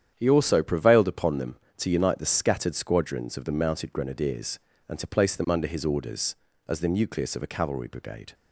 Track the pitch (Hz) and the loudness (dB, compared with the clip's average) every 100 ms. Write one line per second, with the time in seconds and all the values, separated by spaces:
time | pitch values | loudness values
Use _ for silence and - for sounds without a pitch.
0 | _ _ 120 147 139 85 78 85 110 117 | _ _ 4 4 6 2 2 4 8 8
1 | 95 - 85 71 64 64 _ - 92 85 | 6 0 0 0 -4 -10 _ -8 0 2
2 | 92 - - - - 95 90 - - 87 | 2 0 -2 0 0 0 -2 -6 0 0
3 | 78 64 60 - 64 76 80 80 78 - | 0 -6 -8 -8 -4 -2 0 -2 -6 -6
4 | 67 67 73 60 55 - _ _ - - | -6 -4 -4 -4 -10 -12 _ _ -14 -10
5 | - - 98 - 87 85 76 80 76 73 | -4 2 2 0 -2 0 -2 -2 -2 -2
6 | 60 55 - - _ _ - 80 85 95 | -4 -6 -8 -8 _ _ -8 -2 0 0
7 | 110 - 67 62 62 - 80 69 58 60 | -2 -4 -6 -6 -8 -4 -4 -4 -8 -12
8 | 53 53 52 - _ | -12 -14 -16 -20 _